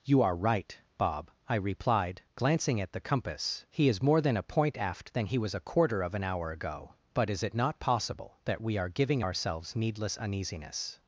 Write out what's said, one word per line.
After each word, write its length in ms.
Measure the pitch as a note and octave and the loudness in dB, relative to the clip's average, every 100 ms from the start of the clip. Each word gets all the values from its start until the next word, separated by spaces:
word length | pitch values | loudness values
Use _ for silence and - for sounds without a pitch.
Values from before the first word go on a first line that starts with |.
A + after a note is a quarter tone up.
"You 200 | - C#3 | 6 6
are 120 | G2+ | 6
right, 400 | F2 G#2+ A2 - - _ - | 4 2 2 -2 -18 _ 0
Bob," 320 | F#2 D2+ D2 _ - | 0 0 -8 _ -2
I 60 | |
replied, 680 | A2+ G2 F#2 - A2 F2+ F#2 _ | -2 0 -2 2 2 0 -6 _
glancing 480 | - B2+ E3 - A2+ | -2 2 2 2 -2
at 100 | F#2 | -2
the 80 | F#2+ | -8
compass; 680 | - C3+ G2 D2+ - - - | -2 -2 -2 -6 -6 -6 -8
"he 180 | - C#3+ | 2 4
is 140 | F#2+ | 4
more 180 | C3+ D#3 | 4 4
than 160 | C#3+ | 4
a 60 | G#2+ | 0
point 340 | - - D3+ | 0 0 0
aft 380 | - G2 F2 - | 0 -4 -4 -6
than 140 | B2+ G#2 | -4 -2
he 100 | C3 | 0
was 160 | G#2 | -2
a 60 | F#2+ | -4
quarter 420 | - E3+ D#3 G#2 | -2 2 2 2
of 140 | F2 | -2
an 80 | G2+ | -2
hour 260 | F#2+ F#2 E2 | -2 -2 -4
ago; 460 | D#2+ E2+ D2 B1+ _ _ | -6 -6 -8 -12 _ _
but 160 | - G#2+ | 0 0
is 140 | G2 | 0
it 100 | G#2 | -2
not 260 | A2+ C3+ - | 0 -2 0
possible 600 | - A#2 - A2 G2+ _ | 0 0 0 -8 -12 _
that 160 | - G#2 | -4 -2
we 180 | A2+ G#2 | -2 -2
are 100 | F#2 | -2
giving 340 | F2+ C3+ C#3 | 0 0 2
ourselves 540 | F#2 F2+ G2 E2 E2 | 0 -2 -2 -4 -4
needless 420 | A2+ A2+ G#2+ G#2 - | -2 -2 -2 -6 -4
uneasiness? 800 | A2 G2 F#2 E2+ D2+ - - - | -4 -2 -4 -8 -8 -8 -10 -12